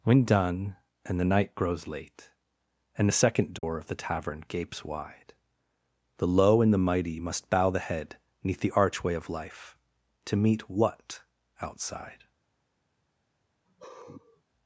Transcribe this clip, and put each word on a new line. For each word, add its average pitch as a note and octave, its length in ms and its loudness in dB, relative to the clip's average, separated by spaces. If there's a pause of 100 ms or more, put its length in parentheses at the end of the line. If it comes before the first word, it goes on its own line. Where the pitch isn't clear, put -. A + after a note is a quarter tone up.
When B2+ 200 6
done G2 540 2 (280)
and F2+ 140 -2
the F#2 120 2
night G2 220 2
grows F2 320 -2
late, D2 460 -12 (680)
And G2+ 100 2
the - 140 0
second A2+ 320 2
door E2 240 -6
of D#2 100 -12
the - 120 -10
tavern D#2 480 -6
gapes - 380 -8
wide, - 480 -12 (880)
The - 80 0
low G2 340 6
and A2 120 4
the F#2 120 2
mighty E2+ 340 -2
must E2 320 -10
bow F#2 220 2
the F#2 160 -4
head D#2 300 -8 (260)
'Neath F#2+ 180 -4
the - 120 0
archway F2+ 420 2
of D#2+ 160 -8
Life, D#2+ 440 -12 (500)
to G#2+ 120 -2
meet A2 320 0
what... - 540 -2 (400)
outside? - 640 -12 (2500)